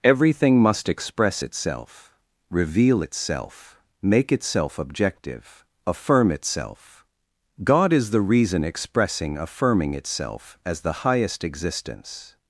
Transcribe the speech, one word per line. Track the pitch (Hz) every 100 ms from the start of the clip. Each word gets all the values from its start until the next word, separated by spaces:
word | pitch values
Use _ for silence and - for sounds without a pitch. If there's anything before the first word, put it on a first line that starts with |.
Everything | 123 135 160 147 139 127
must | 107 104 -
express | 85 - - 107 -
itself, | 67 - 90 62 60 - - _ _ _ _
reveal | 87 82 82 123 117
itself, | 73 - - 71 - - - _ _ _
make | 95 110 135
itself | 135 - - 73 -
objective, | 69 71 101 - - 60 - - _ _ -
affirm | 87 - 135 110
itself. | 73 - - 53 - - - _ _ _ _ _ -
God | 98 147 190
is | 160 110
the | 110
reason | 98 120 107 87
expressing, | 78 - - 120 101 - 76 73
affirming | 82 - 127 107 73
itself | 69 - - 62 53 - - 90
as | 82
the | 82 78 131
highest | 127 101 -
existence. | 85 71 85 - - 53 - - - _